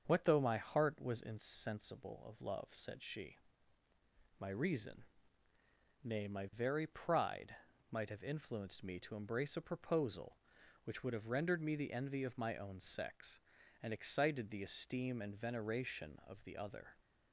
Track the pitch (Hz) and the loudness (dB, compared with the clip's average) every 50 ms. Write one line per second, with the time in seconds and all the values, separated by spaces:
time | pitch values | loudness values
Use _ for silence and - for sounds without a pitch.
0 | _ - 165 - - 170 151 147 135 120 113 104 - - - 151 151 147 147 - | _ 6 4 6 8 8 8 8 8 6 4 4 0 2 4 6 6 6 2 0
1 | - 123 120 - - - 110 104 - - - - - 120 107 107 - - 110 - | -2 0 0 0 -2 -6 -6 -6 -4 -4 -4 -2 -2 -2 -2 -2 -4 -8 -8 -8
2 | - - 107 - - - - - - 104 98 - - - - - - - - - | -8 -8 -8 -8 -10 -12 -12 -6 -2 -2 -2 -2 -4 -6 -8 -6 -6 -6 -6 -8
3 | - - - 107 90 - - - _ - _ _ _ _ - _ _ _ _ _ | -6 -6 -6 -6 -6 -8 -12 -18 _ -20 _ _ _ _ -20 _ _ _ _ _
4 | _ _ _ - - _ - - 98 98 95 107 147 190 165 117 - - - - | _ _ _ -20 -20 _ -10 -6 -4 -2 0 2 2 2 2 0 -2 -6 -10 -12
5 | - - _ - - - _ _ _ _ _ _ _ _ _ _ _ _ _ _ | -16 -18 _ -20 -20 -20 _ _ _ _ _ _ _ _ _ _ _ _ _ _
6 | - 117 110 107 104 101 101 98 98 98 - 113 120 131 143 156 160 151 _ - | -4 -2 0 0 0 0 -2 -2 -4 -4 -2 0 0 2 2 2 -2 -2 _ -6
7 | - - 170 147 107 95 98 - - - - - - - - _ _ _ - 113 | 2 4 6 6 6 4 0 -6 -8 -12 -14 -18 -18 -20 -20 _ _ _ -2 -2
8 | 107 104 107 104 92 127 151 156 - - 123 107 98 95 - - - 92 90 90 | -2 -2 -4 -6 -2 -4 -4 -4 -2 -4 -2 -2 -2 -4 -6 -6 -4 -4 -4 -4
9 | - - 110 104 104 104 113 120 143 139 - 170 - - 175 - - - 170 160 | -4 -6 -6 -6 -2 0 0 0 0 0 -2 -4 -2 -4 -6 -6 0 2 4 4
10 | 147 113 95 87 - - - _ _ - - - - - - - _ 113 110 - | 4 2 -2 -6 -10 -10 -14 _ _ -20 -20 -20 -20 -20 -20 -10 _ -6 -6 -2
11 | - 127 117 107 107 113 120 139 165 170 180 165 156 156 151 147 143 - - 123 | -2 -2 -2 -2 -2 0 2 2 4 2 2 2 2 0 0 0 0 -2 0 -2
12 | 135 139 139 139 131 127 - - 113 113 110 - 101 98 95 95 - - - - | -2 -2 0 0 -2 -2 0 0 0 0 0 -2 -4 -6 -6 -4 -2 -2 -2 -2
13 | 80 57 - _ - - - - _ - - - - - - - - 113 110 - | -2 -4 -6 _ -10 -10 -10 -12 _ -20 -20 -20 -20 -20 -14 -6 -2 -2 -2 0
14 | - - - - 139 160 151 135 110 101 113 101 98 92 - - - - 131 127 | 2 2 6 6 6 6 4 2 -2 -2 -2 -4 -2 -2 -2 -2 -2 0 0 0
15 | 127 127 127 117 101 104 101 101 113 120 123 117 104 107 110 123 127 - - - | 2 0 0 0 -2 -4 -4 -4 -2 -2 -2 0 0 2 0 0 0 -2 -4 -4
16 | - 76 71 - - - - - - - - - 104 101 - 53 50 - - - | -6 -8 -10 -14 -12 -12 -14 -12 -10 -10 -6 -6 -6 -6 -6 -10 -12 -14 -18 -20
17 | _ _ _ _ _ _ | _ _ _ _ _ _